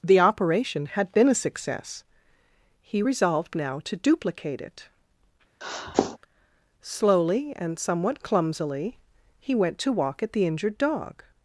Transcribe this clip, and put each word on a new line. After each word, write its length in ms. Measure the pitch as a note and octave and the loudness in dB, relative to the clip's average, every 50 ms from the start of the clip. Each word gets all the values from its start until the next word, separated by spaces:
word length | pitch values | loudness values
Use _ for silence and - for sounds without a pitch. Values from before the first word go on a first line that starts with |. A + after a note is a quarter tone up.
| - | 6
The 160 | E3+ F#3+ F#3 | 6 6 8
operation 680 | F3 G3 G#3+ - G3+ E3 D#3+ G#3+ B3+ - - D3+ D3 | 8 6 4 2 0 2 2 0 0 -2 -6 -6 -6
had 240 | D3 - G#3 G3 F3+ | -4 -2 -4 -4 0
been 180 | _ G#3 A#3+ C#4 | _ 4 6 6
a 60 | A#3+ | 4
success. 680 | - - D3+ _ - - - - - - - - - _ _ _ _ _ _ _ _ _ _ _ _ _ _ _ _ | 2 -2 -4 _ -6 -8 -6 -8 -8 -8 -14 -16 -16 _ _ _ _ _ _ _ _ _ _ _ _ _ _ _ _
He 220 | _ _ - G3+ | _ _ -4 -2
resolved 540 | G#3 C4 C4 - G3+ F3 D#3+ D3+ E3+ _ - | 0 -2 0 2 2 2 2 0 -2 _ -6
now 260 | E3 D3 C3+ C3 D3 | -4 -4 -4 -6 -8
to 160 | - - G#3+ | -8 -10 -10
duplicate 640 | F3 - C#4 D#4+ - - F#3 - - - D#3 C3+ A2 | 0 2 2 2 2 0 -6 -6 -6 -8 -8 -8 -8
it. 260 | - - _ - - _ _ _ _ _ _ _ _ _ _ _ _ _ _ _ - - - - - - - - - - - - - _ _ _ _ _ _ _ _ _ _ _ | -10 -16 _ -20 -20 _ _ _ _ _ _ _ _ _ _ _ _ _ _ _ -14 -12 -12 -12 -12 -2 0 0 0 0 -8 -16 -20 _ _ _ _ _ _ _ _ _ _ _
Slowly 720 | _ - - - A3+ G#3 G3 F3 E3+ E3 F#3+ B3+ D4 D4 - | _ -14 -4 2 4 4 6 6 4 2 0 0 -2 -4 -8
and 240 | - F3 E3 E3 - | -6 -6 -6 -6 -4
somewhat 420 | - - F3 E3+ F3 F#3 - - | -4 -2 -2 0 0 -2 -4 -6
clumsily 760 | - - A3 F#3 D#3+ D#3+ D#3+ - D#3+ D3 C#3 C#3 D#3+ A#3 - _ _ _ _ _ _ _ _ _ | -4 0 0 2 2 0 -2 -4 -6 -6 -4 -6 -6 -8 -8 _ _ _ _ _ _ _ _ _
he 160 | _ - C4 | _ -2 0
went 220 | A3+ F#3+ E3 - - | 2 2 0 -2 -2
to 120 | - C4+ | -2 -2
walk 300 | B3 F#3+ C#3 C3+ C#3 - | 0 0 0 -2 -2 -6
at 120 | A3 G#3+ - | -8 -4 -2
the 120 | A3 F#3 | 0 0
injured 320 | E3 D#3+ D3+ - G#3+ G#3+ | 0 0 -2 -4 -4 -2
dog. 460 | _ C#4 D4 D#4 G3 - - - - - _ _ _ | _ -2 -2 -2 -4 -6 -10 -14 -20 -20 _ _ _